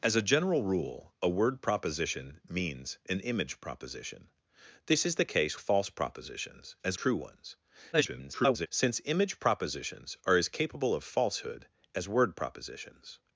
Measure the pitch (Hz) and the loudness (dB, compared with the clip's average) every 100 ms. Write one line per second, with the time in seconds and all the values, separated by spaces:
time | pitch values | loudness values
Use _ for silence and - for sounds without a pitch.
0 | 117 110 104 143 185 160 98 92 67 62 | 4 2 4 2 4 2 2 2 0 -6
1 | - _ 90 90 117 135 - 104 87 76 | -14 _ 2 4 2 2 0 0 0 -2
2 | 76 - 67 78 - 87 87 64 65 - | -2 -2 -8 -16 -6 -4 -2 -4 -10 -12
3 | - 95 120 117 69 - 76 64 65 58 | -4 -4 -2 -2 -4 -6 -10 -10 -10 -10
4 | - 50 50 _ _ _ - - - 156 | -10 -14 -20 _ _ _ -20 -20 0 2
5 | - - - - 76 - - 101 101 - | 2 0 2 2 0 -2 2 2 2 -4
6 | 64 - 65 60 - - - - 92 92 | -4 -4 -12 -10 -10 -12 -20 -6 -6 0
7 | 131 101 65 _ - - _ - - - | 0 0 -4 _ -20 -20 _ -20 0 2
8 | - 65 69 - 123 113 85 - 127 113 | 2 -6 -10 2 4 4 -2 2 2 0
9 | 139 170 196 - 120 107 80 71 - - | -2 0 0 0 0 0 -2 -4 -8 -10
10 | - - - 90 85 - 156 147 127 80 | -14 -6 4 4 4 -2 -4 0 0 0
11 | - - 117 - 60 - - _ _ 95 | 0 0 0 -2 -8 -10 -16 _ _ -8
12 | 90 113 113 80 64 - - - - - | 0 2 2 2 -6 -6 -12 -12 -14 -16
13 | - - _ | -20 -20 _